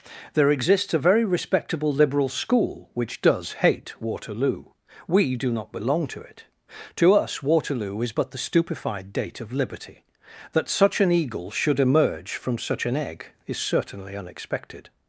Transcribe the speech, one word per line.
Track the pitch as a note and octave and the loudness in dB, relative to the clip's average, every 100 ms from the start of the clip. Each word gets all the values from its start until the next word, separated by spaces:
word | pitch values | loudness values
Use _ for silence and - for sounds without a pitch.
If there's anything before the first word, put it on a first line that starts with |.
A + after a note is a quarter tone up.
| - - - | -20 -20 -2
There | - C#3+ | 2 4
exists | C#3+ B2 F#3+ - | 4 2 2 2
a | D#3 | 2
very | D3 A3 | 4 4
respectable | A3 F3+ - F3 - D3+ D3+ | 2 0 0 -2 0 -2 0
liberal | C#3 D3 C#3+ C3+ | 4 4 4 0
school | - - B3 - - - | -2 0 2 2 -4 -8
which | - A#2 - | -4 -4 2
does | - G#2+ E2+ | 2 2 -4
hate | - E3+ - - - | 0 2 2 -8 -8
Waterloo. | A2+ G2 - G#2+ C3+ F2 C#2 _ _ - - | -6 -6 -6 -2 0 -2 -8 _ _ -18 0
We | F#3 C#3+ | 2 2
do | B2+ B2+ | 0 -2
not | A#2 G#2 | -2 -4
belong | A2+ A2+ D#3+ E3+ | -4 0 0 -2
to | - | -6
it. | - - - _ _ - - - | -14 -20 -20 _ _ -20 -16 4
To | E3+ | 6
us, | G3+ A#2 - | 6 2 -4
Waterloo | C3+ D#3+ - C3 G2+ G#2 | 2 2 2 -4 -2 -2
is | A#2+ | -2
but | - C3 | -2 -4
the | B2+ | -6
stupefied | - E3 E3 D#3 B2+ G2+ F#2+ | 0 0 0 -6 -6 -6 -6
date | B2+ G2+ - | -6 -6 -8
of | A2 | -8
liberty. | C3 B2+ - - - _ _ - - - | -4 -4 -6 -14 -20 _ _ -20 -20 -4
That | E3 - | -4 -2
such | - G3 - | 2 2 4
an | F#3 | 2
eagle | F3 C#3 F#2+ F2+ | 4 0 -6 -6
should | - D3 C3+ | -2 0 2
emerge | B2+ D3+ B2+ E2 F#2 - | 4 4 2 -2 -10 -8
from | - A#2+ | -4 -4
such | - B2 B2 | -4 -4 -2
an | C3+ | -4
egg | A#2+ E2+ - _ - | -6 -10 -16 _ -10
is | - | -6
certainly | - D#3 - G2+ F#2+ G2 | -2 -2 -2 -12 -10 -10
unexpected. | F2+ F2 - C3 - - - _ | -10 -14 -8 -8 -8 -18 -18 _